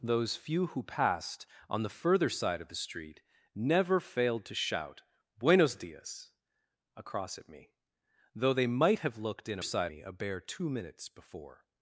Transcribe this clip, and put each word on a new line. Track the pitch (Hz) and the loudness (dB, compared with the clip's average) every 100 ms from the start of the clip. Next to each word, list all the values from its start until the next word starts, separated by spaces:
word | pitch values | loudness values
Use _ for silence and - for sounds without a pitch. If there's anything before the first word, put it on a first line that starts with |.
Those | 117 117 113 | 2 2 2
few | - - 165 180 | -4 -2 0 0
who | 135 | -4
passed | - - 120 87 - - - - - | -6 0 2 2 -6 -14 -18 -20 -4
on | 107 | -2
the | 110 | -2
further | - 170 185 151 | -2 2 4 2
side | - 101 85 | 0 -2 -2
of | 82 | -6
the | |
street | 85 - 85 78 76 _ _ _ | -10 -8 -10 -12 -16 _ _ _
never | 101 123 170 180 185 | -4 2 2 4 0
failed | - - 123 117 | 0 0 2 0
to | - | -4
shout" | 98 - 90 73 - _ _ _ _ | -6 -2 -2 -4 -12 _ _ _ _
Buenos | 131 185 147 | 6 8 6
dias" | - 87 73 - - - _ _ _ _ _ _ | 2 -10 -10 -14 -16 -18 _ _ _ _ _ _
across | - - 101 92 - | -16 -6 -6 -6 -10
at | - | -14
me, | 76 - _ _ _ _ _ _ | -18 -20 _ _ _ _ _ _
though | 107 131 | 0 2
they | 131 123 | 4 2
might | 123 165 220 | 4 4 4
have | 151 113 | 0 -2
looked | 107 101 - | -6 -6 -6
in | 95 | -6
side | - 107 87 | -2 0 -2
me | 76 | -4
a | - | -14
bare | 92 101 92 | -8 -6 -6
two | - - 170 | -8 -6 -4
minutes | 127 87 - - | -4 -6 -12 -18
before. | - - 85 71 64 _ _ | -18 -16 -14 -14 -18 _ _